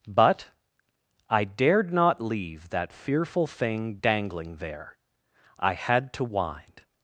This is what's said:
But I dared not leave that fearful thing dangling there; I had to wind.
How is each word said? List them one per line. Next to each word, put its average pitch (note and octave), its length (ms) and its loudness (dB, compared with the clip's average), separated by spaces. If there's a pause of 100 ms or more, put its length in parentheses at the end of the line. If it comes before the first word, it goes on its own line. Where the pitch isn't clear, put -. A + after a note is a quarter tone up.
But A2+ 420 4 (800)
I G#2+ 140 2
dared D3+ 500 2
not F3 280 2
leave F2 480 -6
that F2 240 -4
fearful D#3+ 560 -2
thing A2 500 -4
dangling F#2+ 640 -2
there; D#2 400 -12 (640)
I F#2+ 140 2
had B2+ 400 0
to C3+ 120 -4
wind. F2+ 580 -6 (200)